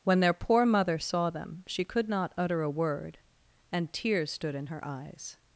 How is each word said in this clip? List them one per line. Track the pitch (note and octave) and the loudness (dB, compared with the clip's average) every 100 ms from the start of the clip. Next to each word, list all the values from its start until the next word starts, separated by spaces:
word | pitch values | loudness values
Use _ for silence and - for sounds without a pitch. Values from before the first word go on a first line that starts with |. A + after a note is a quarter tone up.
When | - F#3 | 4 6
their | F3+ | 4
poor | F3 - A#3 | 2 4 4
mother | A#3+ G#3 F3+ D#3+ | 6 4 2 0
saw | - F3 E3+ | -2 0 0
them, | D#3+ E3+ E3 - | -2 -10 -12 -8
she | - | -6
could | F3+ A#3 A3 | -2 -2 0
not | G3+ F3 - | -2 -2 -2
utter | F3 E3+ | -2 0
a | D3+ | 0
word, | D3 D#3+ D3 D#3 - _ _ _ _ _ | 0 -2 -2 -8 -14 _ _ _ _ _
and | F3 E3 | -4 -4
tears | - A3 G3 D3+ | -4 0 0 -2
stood | - D#3+ C#3 | -4 -6 -6
in | |
her | C#3+ E3 | -8 -8
eyes. | C#3 C3+ C#3+ - - - _ | -8 -8 -12 -14 -16 -16 _